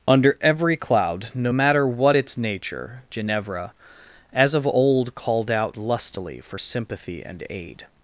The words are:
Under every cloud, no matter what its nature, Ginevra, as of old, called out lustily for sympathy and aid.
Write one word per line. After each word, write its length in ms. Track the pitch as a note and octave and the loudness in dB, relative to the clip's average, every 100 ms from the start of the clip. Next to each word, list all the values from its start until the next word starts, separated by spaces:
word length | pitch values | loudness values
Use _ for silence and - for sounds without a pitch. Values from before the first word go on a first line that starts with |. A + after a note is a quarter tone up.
| - | 6
Under 300 | C3+ C3+ - | 6 6 4
every 340 | D#3 D#3 E3 | 2 2 0
cloud, 520 | D#3+ - A2+ F2 F2 A2 | 0 2 2 2 -4 -6
no 200 | B2+ B2 | -4 -2
matter 360 | B2+ C#3 D3 C#3 | 2 2 4 2
what 300 | A#2+ C3+ | 4 4
its 220 | C#3+ C3 - | 4 0 -4
nature, 680 | A2+ G2 - B1+ C#2+ B2 - | -4 -4 -8 -10 -10 -14 -12
Ginevra, 600 | A2+ G#2+ G#2+ G2+ F2+ F2 _ - - - - _ | -6 -2 -2 -4 -8 -8 _ -20 -20 -20 -20 _
as 220 | B2+ C#3 | 2 4
of 120 | D3 C#3 | 4 2
old, 480 | B2+ C3+ C3 A#2+ | 2 4 2 0
called 360 | - - A2+ A2 | -6 -2 -2 0
out 260 | A2 A2 G#2+ | -2 -2 -4
lustily 640 | G#2+ A#2+ - - F2 B1 - | -4 -2 -2 -6 -10 -12 -12
for 120 | G2 | -8
sympathy 680 | - B2 A2+ G2+ - E2+ | -6 -6 -6 -10 -10 -12
and 180 | - F2+ - | -12 -14 -12
aid. 360 | F#2+ E2+ - - _ | -12 -12 -16 -20 _